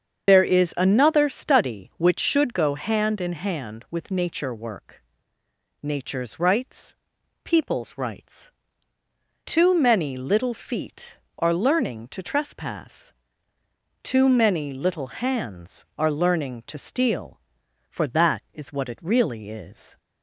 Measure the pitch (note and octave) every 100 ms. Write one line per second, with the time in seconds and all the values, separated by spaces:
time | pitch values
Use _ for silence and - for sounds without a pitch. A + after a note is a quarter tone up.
0 | _ _ - F#3+ - F3+ F3+ - F#3 G#3+
1 | D4 G3+ C#4 - - C4 C3+ G#2 F#2 _
2 | E3+ F3+ - C#4+ C#4+ G3+ D3+ C#3+ - A3
3 | G#3+ G#3 F3 D#3+ G3 E3 A#2 A2 - E3
4 | - F#3 F3 - C#3 A2+ A2+ G2+ - -
5 | _ _ _ _ _ _ _ _ D3 C#3+
6 | - C3+ B2 - F3 G#3+ C4 - - _
7 | _ _ _ _ - E4 - C3+ A#2 -
8 | B2 G#2 _ - - _ _ _ _ _
9 | _ _ _ _ - E4 F4+ F4+ B3+ G#3+
10 | D3 C3 C3 G#3+ B3+ A#3 - A3 C3 -
11 | - - _ - E3+ E3+ A#3+ E4 F#3 A2+
12 | A#2 - - C#4+ D4 - D3 G2+ - -
13 | - _ _ _ _ _ _ _ _ _
14 | - C4 C4+ B3+ A3 F3 D3 C3 E3+ E3+
15 | C3 - B3+ C4 B2 F2+ E2+ - _ -
16 | D#3 D3 F3 F3 C3+ A#2+ - D3 - -
17 | B3+ D3+ D2 - _ _ _ _ _ -
18 | D3 D3+ E3 A2+ _ - C#3+ C#3 C3 A#2
19 | E3+ B3 F3 A2+ G#2 G#2+ F2 G#2 - -
20 | _ _